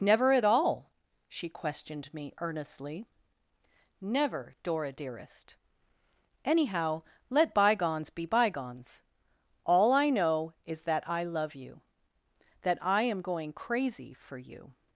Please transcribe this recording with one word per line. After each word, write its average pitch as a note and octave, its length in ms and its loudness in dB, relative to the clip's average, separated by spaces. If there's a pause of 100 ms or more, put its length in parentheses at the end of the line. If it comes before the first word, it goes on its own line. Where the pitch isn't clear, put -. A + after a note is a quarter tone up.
"Never A3+ 280 6
at B3+ 120 4
all?" G#3 460 2 (380)
she - 200 -8
questioned D3+ 640 -8
me, D3 280 -10
earnestly D#3 640 -8 (960)
"Never, F#3+ 640 -2
Dora D#3+ 280 -2
dearest. - 680 -10 (840)
Anyhow, F#3+ 600 0 (260)
let D4 240 2
bygones F#3+ 560 2
be E3 160 -8
bygones. D3 760 -2 (600)
All G3 300 6
I C#4+ 160 4
know E3 460 2 (100)
is D#3+ 180 -6
that D#3 240 0
I E3+ 160 -2
love D#3+ 300 -4
you, C3 300 -14 (800)
that F3 200 0
I F#3+ 200 2
am G#3+ 180 -2
going E3 320 -4
crazy A#3 580 -4
for - 280 -14
you. C3 340 -16 (220)